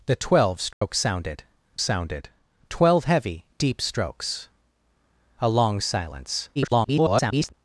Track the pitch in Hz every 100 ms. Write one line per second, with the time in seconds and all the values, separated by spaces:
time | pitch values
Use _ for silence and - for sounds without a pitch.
0 | - 131 - 175 104 90 - - 101 -
1 | 120 92 82 73 - _ _ - - 95
2 | 80 76 - _ _ _ _ - 170 175
3 | 143 170 101 82 _ _ 143 120 - -
4 | 82 - - - - _ _ _ _ _
5 | _ _ _ _ 117 113 113 101 - 101
6 | 82 69 65 - - 143 131 120 110 147
7 | 160 107 117 135 - -